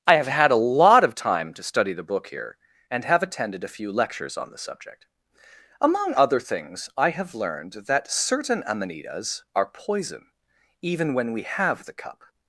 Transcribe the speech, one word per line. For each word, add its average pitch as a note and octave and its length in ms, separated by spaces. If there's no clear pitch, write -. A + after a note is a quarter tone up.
I F3 80
have D3 120
had D3 240
a B2+ 40
lot D3+ 480
of B2+ 120
time E2 380
to F#2+ 100
study G2 300
the E2+ 100
book F#2+ 240
here, B1 320
and B2 140
have E3+ 180
attended G#2 420
a G2 40
few G#2 240
lectures G#2 460
on B1+ 120
the - 80
subject. - 480
Among F4+ 340
other C3 240
things E2+ 580
I D#3 140
have F3+ 240
learned F2 380
that C#3 240
certain B3+ 520
Amanitas F2+ 800
are G2 100
poison, - 600
even E3 320
when A#2+ 180
we A2 120
have - 420
the - 80
cup. - 300